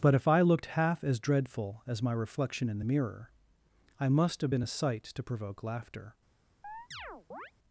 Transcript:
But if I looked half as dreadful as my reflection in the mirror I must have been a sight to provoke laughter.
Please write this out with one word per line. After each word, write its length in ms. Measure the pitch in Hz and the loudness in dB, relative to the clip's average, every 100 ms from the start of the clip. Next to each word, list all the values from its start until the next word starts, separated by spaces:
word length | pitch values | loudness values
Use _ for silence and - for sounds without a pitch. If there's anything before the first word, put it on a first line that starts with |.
But 140 | 147 | 6
if 120 | 135 - | 6 6
I 140 | 160 | 6
looked 240 | 175 165 | 6 4
half 380 | - - 160 165 | 2 0 0 0
as 160 | 147 120 | 0 0
dreadful 640 | 147 143 127 - 101 110 | 2 2 0 -6 -8 -8
as 160 | - 110 | -6 -2
my 100 | 123 | -2
reflection 580 | 117 110 - 131 - 120 | -2 -4 -4 -6 -2 -4
in 100 | 104 | -2
the 60 | |
mirror 460 | 110 143 117 98 110 _ _ _ _ _ _ _ | 0 0 0 -6 -18 _ _ _ _ _ _ _
I 80 | 135 | 2
must 320 | 143 170 - | 4 2 0
have 100 | 143 | -2
been 140 | 127 | 0
a 80 | 117 | -2
sight 360 | - 147 110 | -2 -2 -4
to 200 | - - | -8 -12
provoke 400 | - 117 104 98 | -8 -8 -8 -8
laughter. 520 | 110 117 110 - - _ _ _ _ _ 831 906 960 1077 659 294 190 - 494 _ _ | -8 -8 -10 -16 -16 _ _ _ _ _ -16 -14 -14 -16 -14 -16 _ -16 -16 _ _